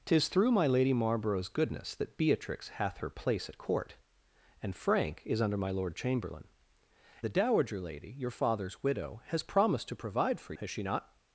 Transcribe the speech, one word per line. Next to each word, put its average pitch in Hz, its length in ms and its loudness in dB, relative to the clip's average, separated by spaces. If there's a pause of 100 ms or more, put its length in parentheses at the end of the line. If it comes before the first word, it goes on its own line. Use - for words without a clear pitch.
'Tis 160 240 4
through 214 220 4
my 190 160 6
Lady 131 260 4
Marlborough's 110 560 2
goodness - 460 -2
that - 220 -6
Beatrix - 520 0
hath - 280 -2
her 82 120 -6
place - 380 -2
at - 100 -16
Court; - 400 -2 (640)
and 98 140 -4
Frank 143 500 0
is 113 160 0
under 101 160 2
my 95 140 0
Lord 92 240 -2
Chamberlain. 90 520 -4 (760)
The 113 60 -2
dowager 175 500 2
lady, 78 320 -8
your 127 200 -6
father's 107 500 -2
widow, 113 440 -2
has - 180 -4
promised 196 460 2
to 120 60 -6
provide 120 440 -2
for - 200 -12
has 101 100 -6
she - 140 -6
not?" 98 320 -4 (200)